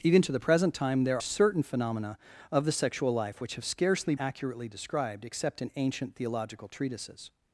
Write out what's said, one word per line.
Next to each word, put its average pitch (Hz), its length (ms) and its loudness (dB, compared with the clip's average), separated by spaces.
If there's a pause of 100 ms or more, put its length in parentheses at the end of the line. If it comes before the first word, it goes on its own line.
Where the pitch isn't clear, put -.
Even 170 200 8
to - 80 0
the 131 80 0
present 160 340 4
time 131 300 2
there 127 160 2
certain 196 460 2
phenomena 110 540 -2 (340)
of 147 140 4
the 151 60 2
sexual 127 420 0
life 107 280 -4
which - 160 -8
have 127 100 -10
scarcely 180 540 0
accurately 127 500 -6
described 107 560 -6
except - 360 -6
in 123 140 -4
ancient 135 400 -2
theological 113 520 -4
treatises. - 640 -8 (240)